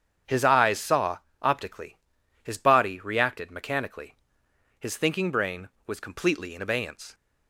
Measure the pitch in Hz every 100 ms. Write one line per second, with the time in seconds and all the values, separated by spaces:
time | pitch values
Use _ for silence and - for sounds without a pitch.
0 | _ _ - 131 131 131 113 101 - 151
1 | 90 87 _ _ 135 143 98 - 82 _
2 | _ _ _ _ - 107 139 131 104 92
3 | 101 110 123 - 87 90 - 139 110 -
4 | 73 _ _ _ _ _ _ _ 117 -
5 | 156 160 185 127 95 90 95 _ - 104
6 | - - 175 - 90 85 98 123 90 73
7 | - - _ _